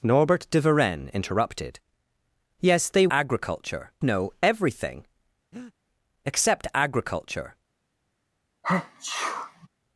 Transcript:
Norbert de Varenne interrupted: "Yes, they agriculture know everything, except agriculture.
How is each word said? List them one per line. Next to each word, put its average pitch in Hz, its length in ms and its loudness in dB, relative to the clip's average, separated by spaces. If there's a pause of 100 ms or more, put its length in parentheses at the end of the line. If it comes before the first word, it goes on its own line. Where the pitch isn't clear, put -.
Norbert 147 460 4
de 160 100 2
Varenne 123 540 2
interrupted: 95 680 -4 (800)
"Yes, 175 300 2
they 190 200 4
agriculture 120 920 -4
know 98 300 0 (100)
everything, 165 640 -2 (1200)
except - 500 0
agriculture. 123 840 -4 (2250)